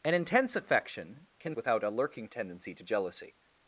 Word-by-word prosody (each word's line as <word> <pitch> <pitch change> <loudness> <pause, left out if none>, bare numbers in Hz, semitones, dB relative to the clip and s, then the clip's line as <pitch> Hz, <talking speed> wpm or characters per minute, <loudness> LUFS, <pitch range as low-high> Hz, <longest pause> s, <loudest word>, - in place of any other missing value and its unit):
An 160 +3 +4
intense 235 +10 +4
affection 165 +6 0
can 165 -2 -6
without 110 -1 +1
a 105 - +2
lurking 110 +1 -2
tendency 90 -1 -8
to - - -16
jealousy. - - -3
150 Hz, 165 wpm, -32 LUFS, 105-175 Hz, -, An